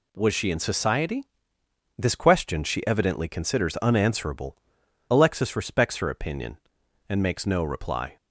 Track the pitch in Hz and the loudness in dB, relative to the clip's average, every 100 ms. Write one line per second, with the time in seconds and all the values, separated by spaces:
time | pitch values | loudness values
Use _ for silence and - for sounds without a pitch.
0 | _ - 107 - 101 80 - 98 107 123 | _ 0 0 2 -2 -2 -2 0 0 0
1 | 165 254 - _ _ _ _ _ _ - | -2 -6 -8 _ _ _ _ _ _ -2
2 | 117 - 165 180 - 80 71 - - 110 | -2 4 4 4 2 -4 -2 -4 0 0
3 | 95 - 80 - 82 - 90 - 113 117 | 0 0 -4 -4 -2 0 0 0 2 4
4 | 98 110 78 69 67 _ _ _ _ _ | 2 0 -6 -6 -10 _ _ _ _ _
5 | _ 127 160 - 123 - - - 120 - | _ 4 4 2 -4 -4 -2 0 0 0
6 | 87 - - 69 58 60 _ _ _ _ | -4 -4 -6 -6 -8 -12 _ _ _ _
7 | _ 101 95 85 98 92 78 67 - 62 | _ 0 0 0 0 0 0 -4 -4 -4
8 | 64 - _ | -4 -10 _